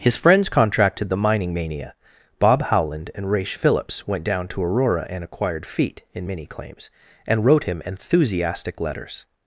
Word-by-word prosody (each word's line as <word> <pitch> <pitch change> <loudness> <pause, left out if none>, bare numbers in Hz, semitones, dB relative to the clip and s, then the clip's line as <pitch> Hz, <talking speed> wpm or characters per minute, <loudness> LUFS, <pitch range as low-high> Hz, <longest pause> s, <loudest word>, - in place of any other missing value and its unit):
His 120 -1 +7
friends 190 +3 +6
contracted 105 -2 +2
the 95 - 0
mining 100 -3 0
mania; 80 -5 -6 0.5
Bob - - +5
Howland 75 +2 -1
and 100 -1 -7
Raish 100 -2 -1
Phillips - - 0
went - - -3
down 90 -3 -2
to 95 - -5
Aurora 95 0 +1
and 90 -1 -8
acquired 85 - -5
"feet" - - -3
in 90 0 -9
mini 90 -5 -8
claims - - -13 0.4
and 110 0 +1
wrote 150 +4 +6
him 85 -3 -5
enthusiastic 95 - -1
letters. - - -7
95 Hz, 165 wpm, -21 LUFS, 85-110 Hz, 0.5 s, His